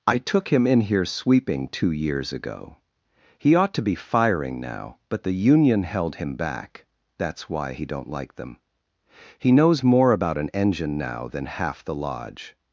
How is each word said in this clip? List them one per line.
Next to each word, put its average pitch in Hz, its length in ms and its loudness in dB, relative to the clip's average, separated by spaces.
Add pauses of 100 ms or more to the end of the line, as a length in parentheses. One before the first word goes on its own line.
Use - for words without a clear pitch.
"I 113 100 4
took 190 320 -2
him 123 160 4
in 127 160 4
here 98 240 0
sweeping 92 600 0
two - 240 -2
years 73 420 -4
ago. 52 440 -12 (600)
He 151 180 4
ought 190 200 2
to 139 60 0
be 101 140 0
firing 82 640 0
now, 58 380 -12 (120)
but 110 140 -6
the 95 80 -2
union 113 520 4
held 85 320 -4
him 71 200 -8
back; 69 500 -10 (320)
that's - 320 -8
why 73 240 -6
he 71 140 -8
don't 69 240 -8
like 69 260 -10
them. 64 220 -14 (800)
He 127 140 2
knows 147 320 6
more 127 300 6
about 87 240 0
an 76 160 -4
engine 82 440 0
now 60 300 -6
than 69 180 -8
half 76 380 -6
the 78 120 -8
lodge. 62 600 -10 (180)